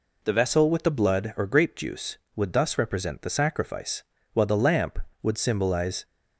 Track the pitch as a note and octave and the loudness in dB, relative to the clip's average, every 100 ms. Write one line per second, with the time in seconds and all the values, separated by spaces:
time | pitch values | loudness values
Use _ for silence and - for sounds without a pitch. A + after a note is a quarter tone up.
0 | _ _ G#2+ G#2 B2 D#3 D#3 E3 E3+ C#3 | _ _ -2 0 2 4 4 2 0 2
1 | G2 F#2+ G#2+ - G2 C3+ E3 - A#1 G1+ | 2 2 -2 -6 0 2 2 -4 -8 -8
2 | - - _ - G2 A#2+ D#3 - - F#2+ | -12 -14 _ -4 0 0 0 0 -2 -2
3 | F#2 C#2+ - - D3 - - - - - | -4 -8 -6 -2 -2 -2 -6 -6 -8 -12
4 | _ _ _ - G#2 G#2 C3 E3 E2 - | _ _ _ 0 2 2 2 2 -2 -4
5 | - _ A2 G#2+ - G#2 F#2+ F2 F2+ F2+ | -6 _ -4 -2 -2 0 0 0 -2 -6
6 | - _ _ | -14 _ _